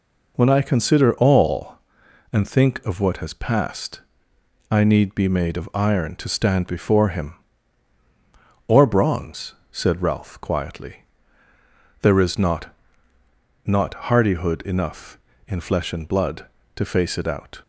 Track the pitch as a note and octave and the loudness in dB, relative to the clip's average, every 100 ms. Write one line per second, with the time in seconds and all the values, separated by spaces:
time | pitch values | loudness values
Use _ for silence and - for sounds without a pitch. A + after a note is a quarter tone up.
0 | _ _ _ - B2 C3+ - B2+ - D3+ | _ _ _ 0 2 2 2 -2 2 4
1 | B2 - C3 C3+ D#2 A#1 - - _ _ | 4 4 4 6 4 -2 -8 -20 _ _
2 | _ _ _ A2 G2 C3 C3+ - - F#2 | _ _ _ -2 0 2 2 0 -8 -2
3 | G2 - D#2+ - - A2 - - - - | -2 -2 -10 -8 -4 -2 -4 -8 -14 -16
4 | _ _ _ _ _ _ _ G#2+ G#2+ G#2+ | _ _ _ _ _ _ _ 2 4 4
5 | G2 G2+ G2 F#2 E2+ E2+ - - G#2 G2+ | 2 0 0 0 0 -4 -6 -2 0 0
6 | D#2+ - - - G#2 F#2+ F2 F2+ - G#2+ | -2 -8 -8 -2 0 0 -2 -8 0 2
7 | G#2+ E2+ D2 - _ _ _ _ _ _ | 2 -2 -10 -14 _ _ _ _ _ _
8 | _ _ _ _ _ _ - A#2 C3+ G2 | _ _ _ _ _ _ 2 4 6 4
9 | C#3+ B2 - - - _ _ - G2 F2 | 2 -2 -8 -16 -18 _ _ -2 -2 0
10 | F2 C#2 - - - D2+ D2 - C2 - | -2 -4 -10 -16 -6 -6 -6 -14 -18 -18
11 | _ _ _ _ _ _ _ _ _ _ | _ _ _ _ _ _ _ _ _ _
12 | A2+ F#2+ F2+ - F#2 D#2+ - _ _ _ | 2 4 2 0 -2 -2 -8 _ _ _
13 | _ _ _ _ _ _ - G2+ F2+ - | _ _ _ _ _ _ -2 0 -2 -6
14 | - A#2+ G#2+ F2 F2 E2 G2 F#2 D#2+ - | 0 2 2 0 -2 -4 -4 -4 -4 -8
15 | - - _ _ _ F#2 - F#2 - E2+ | -20 -20 _ _ _ -8 -2 -4 -2 -8
16 | D2+ F#2+ E2 - - _ _ - G#2 F#2 | -4 -2 -2 -6 -16 _ _ -8 -2 -2
17 | F2 - E2 D2 - - | -2 -4 -6 -8 -12 -20